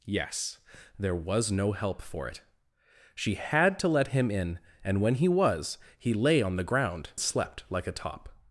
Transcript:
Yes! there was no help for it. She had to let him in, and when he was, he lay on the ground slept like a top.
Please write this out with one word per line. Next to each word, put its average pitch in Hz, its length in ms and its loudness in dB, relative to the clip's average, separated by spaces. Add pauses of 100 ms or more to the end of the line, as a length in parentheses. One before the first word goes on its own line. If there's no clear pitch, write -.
Yes! - 540 -4 (380)
there 95 180 0
was 101 360 0
no 101 200 2
help 98 300 -4
for 71 260 -8
it. - 140 -12 (720)
She - 200 -2
had 185 440 2
to 190 80 0
let 147 220 2
him 127 220 2
in, 87 280 -2 (240)
and 98 180 2
when 113 140 4
he 147 120 2
was, 160 500 2 (200)
he 120 160 -2
lay 135 280 4
on 92 140 0
the 92 80 0
ground 90 460 -2 (100)
slept - 500 -2
like 90 180 -2
a 92 40 -4
top. - 460 -12 (120)